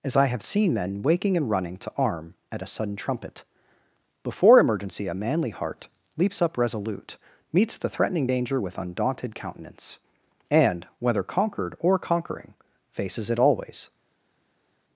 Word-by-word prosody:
As 135 -3 +1
I 135 - +6
have 125 -4 -2
seen 205 - +2
men 95 +3 -3
waking 175 +5 +2
and 150 -8 -1
running 90 -3 -2
to - - -7
arm 85 +1 -2 0.2
at - - -7
a - - -7
sudden 105 -2 -1
trumpet, 115 -1 -6 0.8
before - - +8
emergency 100 0 0
a - - -3
manly 120 - -1
heart 105 - -8 0.3
leaps 190 +3 +1
up 170 -4 +1
resolute; 110 -4 -3 0.3
meets 210 +7 +3
the - - -3
threatening 160 -8 0
danger 125 +1 0
with 90 -2 -6
undaunted 110 +6 -3
countenance; - - -9 0.5
and, 90 0 +4
whether 120 -3 +1
conquered 200 +3 -2
or 185 +2 +3
conquering, 170 -2 -4 0.4
faces 105 +4 0
it 115 - 0
always. - - +3
120 Hz, 150 wpm, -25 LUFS, 100-165 Hz, 0.8 s, before